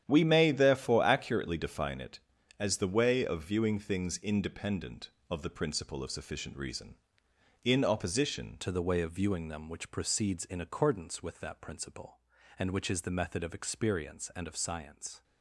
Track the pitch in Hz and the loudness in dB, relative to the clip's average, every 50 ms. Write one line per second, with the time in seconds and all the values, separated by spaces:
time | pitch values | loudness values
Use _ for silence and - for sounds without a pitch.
0 | _ - 131 156 170 160 160 160 165 160 139 131 139 135 135 131 - - 117 107 | _ 6 6 6 8 8 8 8 8 6 6 8 8 8 8 6 4 4 6 6
1 | - 98 127 143 - - 123 101 - 76 85 80 80 - - - 76 71 69 64 | 8 6 4 4 2 -2 -2 0 0 0 -2 -2 -2 -6 -4 -4 -4 -4 -4 -6
2 | 64 57 - - _ _ _ _ _ _ - - 104 101 - - 104 92 92 113 | -10 -12 -14 -18 _ _ _ _ _ _ -8 -4 -2 -2 0 0 0 2 4 4
3 | 117 123 123 131 - - 90 82 76 85 104 110 113 107 104 101 104 - 101 90 | 4 4 4 2 2 0 -2 -4 -2 0 2 2 4 2 2 0 0 -2 -2 0
4 | 90 87 85 - - 104 104 104 92 95 - - - 104 101 90 - 62 60 - | 0 -2 -4 -4 -2 0 0 2 0 0 -6 -4 -4 -2 -2 -2 -4 -8 -10 -12
5 | - - _ _ _ _ 90 78 76 82 - - 90 76 73 - - - 78 69 | -14 -16 _ _ _ _ -6 -4 -4 -8 -4 -4 -4 -2 -2 -6 -6 -6 -6 -6
6 | 65 - - 76 - - 76 71 - - - 69 69 65 60 - - - - _ | -6 -6 -8 -10 -8 -8 -8 -8 -8 -10 -8 -8 -8 -6 -8 -10 -12 -12 -20 _
7 | _ _ _ _ _ _ _ _ _ _ _ _ _ 120 127 139 123 90 107 - | _ _ _ _ _ _ _ _ _ _ _ _ _ 2 4 4 4 2 2 0
8 | - 90 90 123 147 143 - - 58 53 55 - - 98 90 90 85 90 90 87 | 0 -2 0 0 0 0 -2 -8 -10 -10 -12 -8 -8 -4 -2 0 0 2 2 2
9 | 85 82 85 90 98 101 95 85 82 80 78 76 78 80 82 82 - - - 98 | 0 -2 -2 0 0 0 0 -2 -4 -6 -8 -10 -8 -10 -10 -10 -12 -8 -6 -6
10 | 85 - - - 110 98 92 85 - - 95 87 85 - - - 151 151 120 98 | -2 -2 0 0 0 0 -2 -4 -6 -8 -6 -8 -6 -8 -2 2 2 2 2 0
11 | 80 80 - - - 82 - - - 80 82 _ - - 80 - - - - - | -6 -10 -12 -10 -10 -10 -10 -8 -10 -10 -10 _ -12 -14 -10 -10 -12 -12 -10 -14
12 | - - - _ _ _ _ _ - - - - 95 92 90 98 - - 101 87 | -16 -16 -18 _ _ _ _ _ -20 -20 -6 -4 -2 -2 0 -2 -2 0 -2 -2
13 | - 92 90 90 87 - - 90 85 80 - - - - - _ 113 110 101 85 | -2 -2 -2 -2 -2 -2 -2 -4 -4 -4 -8 -8 -8 -8 -4 _ 0 0 0 0
14 | 73 69 76 - - - - 92 87 80 - - - - 87 82 73 73 76 _ | -4 -6 -10 -12 -14 -12 -8 -8 -8 -6 -4 -6 -4 -4 -4 -6 -8 -12 -18 _
15 | - - - - _ _ _ _ | -14 -14 -14 -16 _ _ _ _